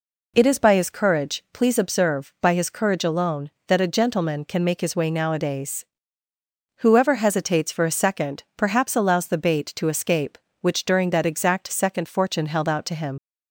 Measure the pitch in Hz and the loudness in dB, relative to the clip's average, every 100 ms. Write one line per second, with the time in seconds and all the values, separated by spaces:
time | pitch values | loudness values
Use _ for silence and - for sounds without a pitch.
0 | _ _ _ - 254 277 220 196 175 - | _ _ _ 4 4 4 4 4 0 -2
1 | 202 160 143 - _ - 247 240 190 - | 0 0 -2 -8 _ 0 0 2 -2 0
2 | 175 143 143 _ 180 175 170 - 214 185 | 0 0 -6 _ 0 0 -2 -2 -2 0
3 | 175 165 175 147 143 _ - 185 185 220 | -2 0 -2 -4 -8 _ 0 0 2 0
4 | 240 208 160 147 147 180 175 175 170 - | 0 0 -2 -4 -4 -2 0 -2 -4 -2
5 | 160 160 160 156 147 139 139 - - _ | -2 -2 -2 -2 -4 -4 -8 -10 -14 _
6 | _ _ _ _ _ _ _ _ 226 226 | _ _ _ _ _ _ _ _ 4 6
7 | 262 262 214 196 - 170 156 - 165 - | 4 2 2 0 0 -2 -2 -2 -2 0
8 | 196 - 147 139 _ - 202 233 262 247 | -2 -2 -6 -6 _ -4 0 0 0 0
9 | 196 180 - 165 170 151 - - 160 151 | 2 0 0 -2 0 -2 -4 -4 -4 -2
10 | - 165 139 - _ _ 180 - - 185 | -2 -2 -2 -10 _ _ -2 0 0 0
11 | 180 170 160 156 185 185 - - 190 - | 2 0 0 0 0 -2 -4 -2 -2 -2
12 | 165 - 185 - 151 160 160 151 - 160 | -4 -2 -2 -2 -2 -2 -2 -4 -6 -8
13 | 151 135 _ _ _ | -8 -8 _ _ _